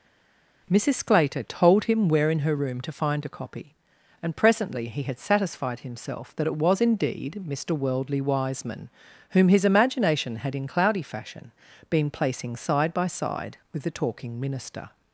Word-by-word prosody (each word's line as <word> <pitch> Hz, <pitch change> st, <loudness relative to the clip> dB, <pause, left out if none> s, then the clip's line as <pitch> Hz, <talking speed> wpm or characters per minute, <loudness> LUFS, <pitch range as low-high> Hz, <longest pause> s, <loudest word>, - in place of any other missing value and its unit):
Missus 205 Hz, +9 st, +3 dB
Sclater 170 Hz, -, +3 dB
told 185 Hz, +4 st, +5 dB
him 225 Hz, -5 st, +2 dB
where 155 Hz, 0 st, +3 dB
in 160 Hz, -, +1 dB
her 150 Hz, +1 st, 0 dB
room 135 Hz, -4 st, -3 dB
to 155 Hz, -, -7 dB
find 150 Hz, -1 st, -2 dB
a -, -, -6 dB
copy, 150 Hz, +2 st, -12 dB, 0.5 s
and 165 Hz, -2 st, -4 dB
presently 215 Hz, -, +2 dB
he 140 Hz, +5 st, -6 dB
had 130 Hz, -3 st, -6 dB
satisfied 170 Hz, -12 st, -1 dB
himself 120 Hz, -1 st, -10 dB
that 155 Hz, 0 st, 0 dB
it -, -, -2 dB
was 175 Hz, +5 st, +3 dB
indeed 205 Hz, -6 st, -1 dB
Mister 145 Hz, +3 st, -3 dB
Worldly 135 Hz, 0 st, -2 dB
Wiseman 135 Hz, -4 st, -3 dB, 0.4 s
whom 185 Hz, -1 st, +6 dB
his 200 Hz, +1 st, +6 dB
imagination 200 Hz, -, +3 dB
had, 135 Hz, +4 st, -5 dB
in 135 Hz, -1 st, -5 dB
cloudy 185 Hz, +5 st, +2 dB
fashion, 135 Hz, -, -12 dB, 0.4 s
been 155 Hz, -3 st, +1 dB
placing 125 Hz, -3 st, -4 dB
side 150 Hz, +3 st, 0 dB
by 180 Hz, +1 st, -1 dB
side -, -, -5 dB, 0.2 s
with 155 Hz, -, -7 dB
the 170 Hz, -, -2 dB
talking 120 Hz, -4 st, -6 dB
minister. 135 Hz, -1 st, -7 dB
150 Hz, 165 wpm, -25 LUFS, 135-185 Hz, 0.5 s, whom